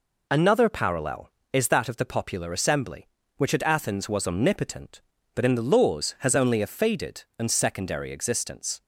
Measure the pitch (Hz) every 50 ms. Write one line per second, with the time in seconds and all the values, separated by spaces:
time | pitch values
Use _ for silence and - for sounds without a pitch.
0 | _ _ _ _ _ _ 139 147 170 196 220 214 240 214 - - 120 95 87 82
1 | 76 73 62 - - _ _ _ _ _ - 135 123 - 160 139 117 - 117 -
2 | 127 _ - 120 - - - 92 85 85 87 - - 156 147 143 120 - 73 -
3 | - _ _ _ _ _ _ _ 139 - - 139 127 147 156 151 - 117 101 98
4 | - - 104 101 92 95 87 90 117 180 - - 160 - - - 71 - - -
5 | _ _ _ _ _ _ _ - 113 127 127 117 113 131 190 254 226 120 82 73
6 | - - - _ - 131 - 143 127 123 120 107 104 - - - 220 226 220 151
7 | 87 65 - - - _ _ - 117 110 - - - 117 - - 95 87 85 71
8 | 71 65 69 80 - - 113 - - - 69 53 - - - - _